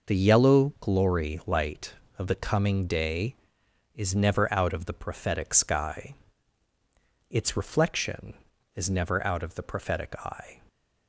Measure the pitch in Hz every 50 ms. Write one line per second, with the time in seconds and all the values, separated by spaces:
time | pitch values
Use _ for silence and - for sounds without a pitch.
0 | _ - 107 92 95 104 110 117 127 135 139 139 135 143 - - - - 95 95
1 | 95 92 87 85 78 76 78 85 - - 90 80 76 76 76 - - - - -
2 | - _ _ - 92 90 95 - - - 110 101 101 101 98 98 92 87 90 80
3 | 80 78 80 85 98 127 - _ _ _ _ _ _ _ _ _ _ _ _ -
4 | 107 95 95 101 101 104 104 104 101 - 101 98 92 87 92 87 85 - 90 -
5 | - - - - - 135 135 80 76 - - - - - 80 76 76 78 - -
6 | - - - - - _ _ _ _ _ _ _ _ _ _ _ _ _ _ _
7 | _ _ _ _ _ _ - 117 - - - - - - - 151 160 - - -
8 | - - - - - - - - _ _ _ _ _ _ _ - 85 92 95 92
9 | 87 85 90 95 - 98 90 85 85 78 - - - - - - - - 87 78
10 | 76 - - - - - - - - - - - - _ _ _ _ _ _ _
11 | _